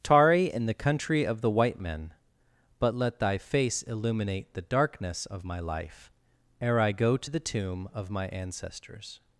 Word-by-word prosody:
Tarry 160 +4 +8
in 115 0 -2
the 110 - 0
country 150 +4 +1
of 115 -4 -2
the 115 - +3
white 115 +2 +3
men, 80 -3 -8 0.7
but 120 -1 +2
let 120 -1 -1
thy 100 0 +1
face 130 +2 +1
illuminate 110 -4 -3
the 95 - -7
darkness 100 - 0
of 95 -2 -11
my 90 -1 -7
life 80 -1 -8 0.5
ere 120 -1 +3
I 105 -1 +4
go 115 +5 +3
to 140 +2 -9
the 165 +3 -3
tomb 95 -8 -4
of 105 -3 -8
my 95 -2 -4
ancestors. 95 +4 -10
110 Hz, 170 wpm, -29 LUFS, 95-125 Hz, 0.7 s, Tarry